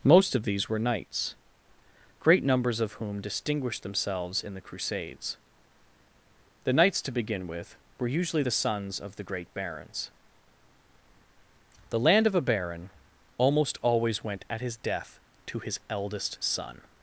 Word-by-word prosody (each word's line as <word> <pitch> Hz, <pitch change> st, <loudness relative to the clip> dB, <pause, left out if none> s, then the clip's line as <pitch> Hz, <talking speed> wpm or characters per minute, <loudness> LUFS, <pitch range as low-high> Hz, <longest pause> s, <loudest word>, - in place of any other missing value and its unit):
Most 185 Hz, +6 st, +9 dB
of 125 Hz, -3 st, +1 dB
these 100 Hz, -2 st, 0 dB
were 110 Hz, 0 st, -1 dB
knights, 115 Hz, -3 st, -1 dB, 0.8 s
great 170 Hz, +4 st, +7 dB
numbers 125 Hz, -3 st, +2 dB
of 110 Hz, -2 st, -1 dB
whom 100 Hz, -2 st, -6 dB
distinguished 125 Hz, +5 st, -2 dB
themselves 95 Hz, -1 st, -1 dB
in 100 Hz, -2 st, -9 dB
the 95 Hz, -, -13 dB
Crusades. -, -, -5 dB, 1.3 s
The 130 Hz, -, +2 dB
knights, 170 Hz, +6 st, +6 dB
to 140 Hz, -, -4 dB
begin 110 Hz, -6 st, -2 dB
with, 85 Hz, 0 st, -9 dB, 0.2 s
were 125 Hz, -, 0 dB
usually 160 Hz, +3 st, +1 dB
the 130 Hz, -4 st, +1 dB
sons 100 Hz, -3 st, 0 dB
of 100 Hz, 0 st, -11 dB
the 105 Hz, -, -8 dB
great 90 Hz, -3 st, -7 dB
barons. -, -, -6 dB, 1.8 s
The 115 Hz, -, +1 dB
land 205 Hz, -, +7 dB
of 195 Hz, -, -5 dB
a -, -, +6 dB
baron 90 Hz, -6 st, -1 dB, 0.5 s
almost 140 Hz, +3 st, +4 dB
always 115 Hz, -2 st, +2 dB
went 100 Hz, -4 st, -6 dB
at 115 Hz, -1 st, -4 dB
his 120 Hz, -2 st, -4 dB
death -, -, -4 dB, 0.3 s
to -, -, -4 dB
his -, -, -4 dB
eldest 100 Hz, 0 st, -3 dB
son. -, -, -2 dB
115 Hz, 150 wpm, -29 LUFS, 100-130 Hz, 1.8 s, Most